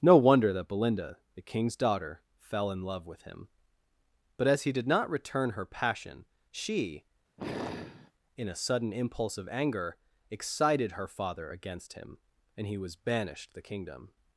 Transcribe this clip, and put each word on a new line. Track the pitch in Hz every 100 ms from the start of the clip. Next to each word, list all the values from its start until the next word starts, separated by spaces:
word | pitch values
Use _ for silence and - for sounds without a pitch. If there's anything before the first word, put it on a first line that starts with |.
No | 156 175
wonder | 123 135 110
that | 95 85
Belinda, | 101 117 101 82 - _
the | -
king's | - 113 117
daughter, | - 120 98 78 78 _ _
fell | - 104 101
in | 95
love | 92 92
with | 85 78
him; | - - 87 _ _ _ _ _ _ _ _
but | - 131
as | 139
he | 147
did | 131 120
not | 175 -
return | 151 - 135 127
her | 101
passion, | 92 - 120 113 - 69 - _ _
she, | - - 214 101 73 _ _ _ - - - - - - - - _ _ -
in | 107
a | 87
sudden | - 123 113
impulse | 107 120 - 110 -
of | 92
anger, | 123 147 107 85 - _ _ _
excited | 107 - - 151 147 110
her | 104 95
father | - 95 85 80
against | 90 98 90 -
him, | - - - _ _ _
and | - 104
he | 101
was | 92
banished | - - 117 98 73 -
the | -
kingdom. | - 101 85 65 92 _ _